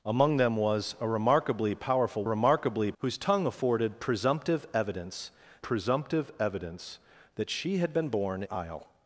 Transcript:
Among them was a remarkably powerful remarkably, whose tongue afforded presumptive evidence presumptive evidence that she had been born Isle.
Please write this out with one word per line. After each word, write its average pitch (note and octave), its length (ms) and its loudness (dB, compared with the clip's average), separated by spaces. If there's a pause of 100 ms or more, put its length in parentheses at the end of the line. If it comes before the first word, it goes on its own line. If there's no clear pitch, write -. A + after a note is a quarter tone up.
Among C3+ 340 4
them A#2+ 180 4
was G#2+ 440 0
a A#2 80 -2
remarkably A2+ 680 2
powerful A#2+ 500 0
remarkably, A2 760 2
whose C3 200 -4
tongue G3 260 0
afforded A2+ 540 0
presumptive C#3 760 0
evidence F#2+ 580 -4 (300)
presumptive C3 760 0
evidence F2+ 600 -4 (360)
that G#2+ 140 -4
she F#3 280 -2
had E3+ 160 0
been D#3+ 160 0
born G2 400 0
Isle. E2 420 -6 (140)